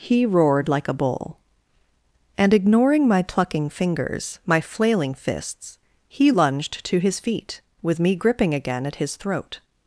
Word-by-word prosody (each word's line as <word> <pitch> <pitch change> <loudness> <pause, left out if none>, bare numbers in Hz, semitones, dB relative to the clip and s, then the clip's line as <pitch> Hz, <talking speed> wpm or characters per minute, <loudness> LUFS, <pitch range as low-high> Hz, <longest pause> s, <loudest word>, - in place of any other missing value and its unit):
He 245 -1 +2
roared 155 - +3
like 145 -1 -1
a - - -2
bull. 135 -2 -4 1.0
And 200 +1 +4
ignoring 235 +8 +5
my 200 -7 +4
plucking 180 -5 -2
fingers, 170 -8 -4
my 165 -3 +3
flailing 215 - 0
fists, 135 - -8 0.3
he 285 +1 +3
lunged 150 - 0
to 185 - 0
his 190 0 0
feet 225 -6 -6 0.2
with 170 -1 -1
me 175 +3 +2
gripping 225 -3 +1
again 130 -1 -4
at 145 +2 -7
his 145 0 -3
throat. 190 -5 -7
180 Hz, 150 wpm, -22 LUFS, 145-215 Hz, 1.0 s, ignoring